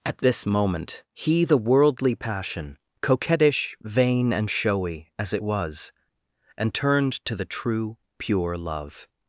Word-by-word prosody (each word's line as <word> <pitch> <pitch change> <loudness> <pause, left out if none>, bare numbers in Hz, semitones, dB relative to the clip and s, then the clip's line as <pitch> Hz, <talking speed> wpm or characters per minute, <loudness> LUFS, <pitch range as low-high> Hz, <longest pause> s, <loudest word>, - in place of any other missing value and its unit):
At - - -4
this 125 -1 +3
moment 100 -5 -1
he 165 +2 +2
the 150 -5 +5
worldly 130 +1 +4
passion, 95 -11 -6 0.2
coquettish, 150 +2 +3
vain, 125 +2 +2
and 105 -1 -1
showy 90 -7 -1
as 100 -2 0
it - - -1
was, 100 -8 -3 0.7
and 110 +1 -1
turned 140 -2 +2
to 115 - -2
the 95 -1 -5
true, 110 -1 -4 0.2
pure 90 -5 -1
love. 80 -4 -9
110 Hz, 135 wpm, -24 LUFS, 95-130 Hz, 0.7 s, the